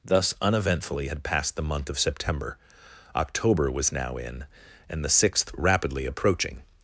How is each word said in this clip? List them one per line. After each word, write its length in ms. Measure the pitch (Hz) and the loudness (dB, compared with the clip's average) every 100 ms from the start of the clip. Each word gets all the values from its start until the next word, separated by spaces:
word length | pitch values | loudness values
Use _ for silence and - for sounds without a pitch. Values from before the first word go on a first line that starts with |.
Thus 300 | - 95 90 - | 2 2 2 0
uneventfully 680 | 98 110 95 85 - 71 69 | 2 2 2 0 -2 -4 -4
had 160 | 73 | -6
passed 320 | - 76 - - | -2 -2 -2 -4
the 60 | |
month 280 | 78 73 71 | -2 -2 -4
of 100 | - | -2
September. 580 | - 69 - 76 58 - _ - - - - | -2 0 -4 -4 -6 -10 _ -20 -20 -20 -6
October 560 | - 78 - 113 92 69 | -4 -2 0 4 4 4
was 220 | 65 67 | 2 -2
now 240 | 69 62 62 | -2 -4 -6
in, 300 | 60 62 - - - - - | -8 -10 -12 -16 -20 -20 -10
and 160 | 80 | -6
the 60 | 73 | 2
sixth 420 | - 104 - - - | 4 4 2 -4 0
rapidly 500 | 92 95 - 67 64 | 2 2 0 -4 -4
approaching. 560 | 67 104 90 - 64 - _ | 0 2 2 -4 -8 -18 _